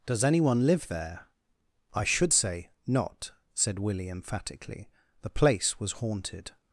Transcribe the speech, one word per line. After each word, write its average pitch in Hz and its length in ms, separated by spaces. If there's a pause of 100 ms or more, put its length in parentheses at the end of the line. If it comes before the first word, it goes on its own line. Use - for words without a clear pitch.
Does 120 180
anyone 139 420
live 165 220
there?" 82 400 (640)
"I 107 100
should 170 300
say 87 380 (180)
not," - 440 (220)
said 98 260
Willie 95 300
emphatically; - 800 (320)
"the - 80
place - 500
was 104 140
haunted." 101 580 (220)